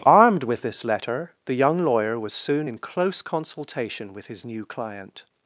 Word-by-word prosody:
Armed 205 - +9
with 120 -1 -2
this - - -5
letter 120 +8 -2
the 130 - -2
young 145 +7 +3
lawyer 115 -5 +2
was 105 -2 -6
soon 145 +3 -1
in 120 -4 -7
close 185 - -2
consultation 140 - -6
with 105 -1 -15
his - - -13
new 110 -2 -9
client. 100 -3 -10
120 Hz, 175 wpm, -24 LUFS, 110-160 Hz, -, Armed